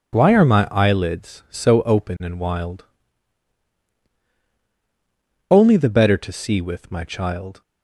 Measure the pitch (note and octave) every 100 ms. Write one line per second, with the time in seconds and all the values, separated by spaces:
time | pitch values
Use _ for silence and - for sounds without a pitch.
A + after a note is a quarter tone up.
0 | _ A2 D#3 A3+ D3+ G#2 G2+ G2+ G2+ G2
1 | E2+ F2 - - _ - - A#2 A#2 G#2+
2 | - F2+ F2 F2 F2 F2 F2 F2+ _ _
3 | _ _ _ _ _ _ _ _ _ _
4 | _ _ _ _ _ _ _ _ _ _
5 | _ _ _ _ _ F#3+ A3 G#3 C#3 A2
6 | A2 G2 - - - G2+ F2 E2+ - E2+
7 | D#2+ - F#2 F2 F#2+ F#2 _ _